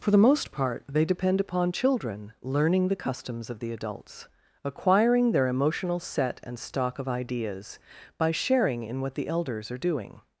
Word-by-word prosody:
For - - 0
the 205 +2 +8
most 290 +3 +4
part, 130 -4 -2
they 155 +3 +3
depend 185 +2 +1
upon 180 -2 0
children 115 - -1
learning 155 +8 +2
the 195 - +1
customs 125 - -6
of 115 - -9
the 115 -1 -5
adults, 110 -3 -9 0.4
acquiring 225 - +4
their 130 - +4
emotional 155 +8 0
set 140 -7 -2
and 120 0 -9
stock 125 +1 -3
of 135 -1 -6
ideas, 120 -6 -4 0.4
by 160 0 +2
sharing 190 - +2
in 120 +4 -5
what 135 0 -4
the - - -4
elders 130 -10 -3
are 125 - -5
doing. 145 - -3
140 Hz, 175 wpm, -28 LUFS, 120-185 Hz, 0.4 s, the